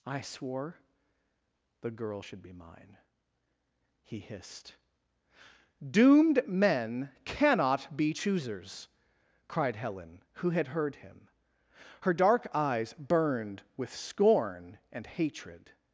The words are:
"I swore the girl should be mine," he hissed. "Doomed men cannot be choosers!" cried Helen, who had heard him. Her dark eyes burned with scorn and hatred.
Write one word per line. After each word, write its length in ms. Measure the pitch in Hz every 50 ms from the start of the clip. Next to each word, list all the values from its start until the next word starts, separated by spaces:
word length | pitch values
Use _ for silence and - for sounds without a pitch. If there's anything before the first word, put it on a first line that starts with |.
| _
"I 160 | 123 135 139
swore 560 | 117 - - - 143 127 131 131 139 165 180 _ _ _ _ _ _ _ _ _ _ _ _ _ _ _ _ _ _ _ _ _
the 100 | - 120
girl 320 | 113 110 117 107 104 101
should 240 | 98 - - 95
be 100 | 92 92
mine," 440 | 92 87 85 82 87 - - 101 95 _ _ _ _ _ _ _ _ _ _ _ _ _ _ _ _ _ _ _ _ _
he 160 | _ _ 120 104
hissed. 580 | 98 - 110 92 - - - - - - - _ _ _ _ _ _ _ _ _ _ _ _ - - - - _ _ _ _ _ 147 135
"Doomed 560 | 123 202 240 269 285 302 320 330 294 254 -
men 640 | - 185 185 202 196 156 127 113 110 120 123 139 139 _ _ _
cannot 720 | - - - 285 294 269 185 143 131 135 139 - - 143
be 160 | 135 156 151
choosers!" 760 | 160 - - 208 196 180 135 120 104 92 90 98 - - - _ _ _ _ _ _ _ _ _ _ _ _ _
cried 280 | - 165 147 127 110
Helen, 460 | 104 131 113 98 95 85 82 82 95 _ _ _
who 160 | - - 175
had 180 | 165 175 151 127
heard 280 | 139 165 151 147 135
him. 320 | - - 95 98 - 110 _ _ _ _ _ _ _ _ _ _ - - - - -
Her 100 | - 190
dark 340 | 175 151 185 196 233 240 - -
eyes 400 | - 151 151 143 127 117 113 -
burned 680 | - - 143 127 175 165 160 151 135 117 110 104 101 98 - _ _
with 180 | - 127 - -
scorn 840 | - - - - - 202 214 226 160 117 101 90 87 87 87 98 - _ _
and 140 | - 123 104
hatred. 680 | - - - 165 143 - - - 92 85 85 _ - _ _ _ _